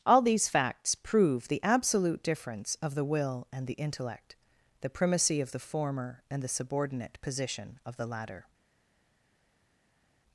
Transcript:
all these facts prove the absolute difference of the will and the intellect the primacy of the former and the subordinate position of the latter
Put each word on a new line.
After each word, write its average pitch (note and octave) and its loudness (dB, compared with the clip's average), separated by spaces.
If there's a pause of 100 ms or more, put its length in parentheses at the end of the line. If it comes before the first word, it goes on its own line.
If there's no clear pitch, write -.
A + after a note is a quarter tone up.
all B3+ 8
these A3+ 4
facts - 0
prove D#3+ 4
the D3 0
absolute G3 2
difference A#2 -4
of C#3+ -4
the C#3+ 0
will C#3 -2
and C3 -6
the B2 -6
intellect C#3 -8 (460)
the C3+ -4
primacy F3 2
of C3 -4
the B2+ -8
former C3+ -6
and C#3 -4
the B2+ -6
subordinate C3+ -4
position B2+ -6
of A#2+ -12
the A#2 -6
latter A2 -8 (1900)